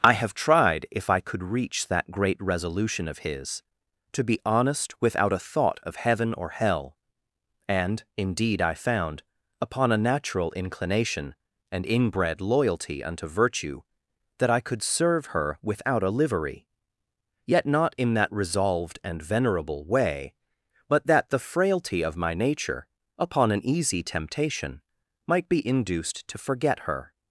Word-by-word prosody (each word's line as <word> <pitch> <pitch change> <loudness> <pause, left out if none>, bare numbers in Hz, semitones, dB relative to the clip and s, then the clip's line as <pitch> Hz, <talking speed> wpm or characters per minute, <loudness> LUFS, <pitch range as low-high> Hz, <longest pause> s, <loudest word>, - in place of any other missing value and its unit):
I - - +11
have - - -2
tried - - +5
if - - -2
I - - +5
could 90 - -7
reach 115 +7 -2
that - - 0
great 100 -1 0
resolution 90 +1 -2
of 75 - -8
his, 65 -1 -5 0.5
to 135 - 0
be 115 -2 +1
honest 125 +6 +1
without 100 -4 +3
a 95 - +1
thought - - 0
of - - -9
heaven 115 -1 +1
or - - -7
hell; 85 -12 -1 0.7
and, 100 +3 0
indeed 100 0 0
I 85 -1 +2
found, 75 0 -2 0.4
upon 130 -2 +1
a 110 - +4
natural 115 - 0
inclination, 95 - -2 0.4
and 90 -1 -4
inbred 95 -9 +1
loyalty 110 - +1
unto 80 0 -7
virtue, 75 -3 0 0.6
that 125 - +3
I 120 0 +5
could 125 -2 -6
serve 165 +5 +2
her 75 0 -2
without 110 +2 -1
a 95 - +2
livery, 150 +10 -1 0.8
yet - - +3
not 155 +3 +3
in 120 -3 +1
that 105 -2 +3
resolved 95 -4 -1
and 80 -1 -7
venerable 110 - -1
way, 70 -2 0 0.6
but 150 0 +4
that 160 -1 +5
the 135 - +2
frailty 175 - +1
of 80 0 -3
my 85 -1 -1
nature, 130 - -1 0.3
upon - - +3
an 100 -1 0
easy 135 - +1
temptation, 85 - -4 0.5
might 175 +1 +2
be 175 -4 +2
induced 100 -11 -1
to - - -10
forget 135 -3 0
her. - - -5
105 Hz, 150 wpm, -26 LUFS, 85-125 Hz, 0.8 s, I